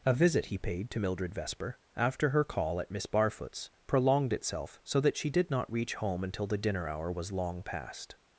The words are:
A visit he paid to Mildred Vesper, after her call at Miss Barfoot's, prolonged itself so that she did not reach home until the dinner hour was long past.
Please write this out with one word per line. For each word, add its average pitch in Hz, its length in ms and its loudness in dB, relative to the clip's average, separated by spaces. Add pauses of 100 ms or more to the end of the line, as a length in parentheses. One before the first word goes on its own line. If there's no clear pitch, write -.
A 131 80 6
visit 147 340 4
he 98 100 -2
paid 98 340 -2
to - 80 -2
Mildred 92 380 0
Vesper, - 440 -6 (160)
after 131 340 0
her 151 140 4
call 85 360 0
at - 120 -4
Miss 98 160 -6
Barfoot's, - 640 0 (160)
prolonged 131 440 4
itself - 520 -4
so - 160 2
that 143 180 4
she - 120 -2
did 170 200 0
not 131 220 -2
reach 117 240 -2
home 92 280 -2
until 95 220 -4
the 104 120 0
dinner 98 300 0
hour 78 240 -2
was 87 220 -4
long 90 320 -2
past. - 540 -10 (220)